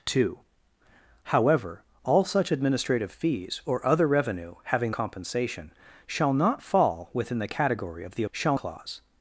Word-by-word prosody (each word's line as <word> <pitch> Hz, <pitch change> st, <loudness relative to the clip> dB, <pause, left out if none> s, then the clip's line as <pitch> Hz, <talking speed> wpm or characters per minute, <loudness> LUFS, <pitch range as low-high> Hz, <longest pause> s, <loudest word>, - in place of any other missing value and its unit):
Two, -, -, +1 dB, 0.8 s
However, -, -, +2 dB, 0.2 s
all 190 Hz, +3 st, +6 dB
such 185 Hz, -2 st, 0 dB
administrative 130 Hz, -7 st, +1 dB
fees 155 Hz, -, -3 dB
or 125 Hz, -3 st, -2 dB
other 160 Hz, 0 st, +5 dB
revenue 110 Hz, -12 st, 0 dB
having 120 Hz, -3 st, 0 dB
compensation 110 Hz, -4 st, -4 dB, 0.3 s
shall 145 Hz, -3 st, +1 dB
not 135 Hz, -, +2 dB
fall 85 Hz, +1 st, +2 dB
within 120 Hz, 0 st, -3 dB
the 105 Hz, -, -3 dB
category 110 Hz, -, -2 dB
of 90 Hz, -, -14 dB
the 115 Hz, -, -1 dB
shall 145 Hz, -3 st, +1 dB
clause. 90 Hz, -, -8 dB
120 Hz, 135 wpm, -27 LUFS, 95-145 Hz, 0.8 s, all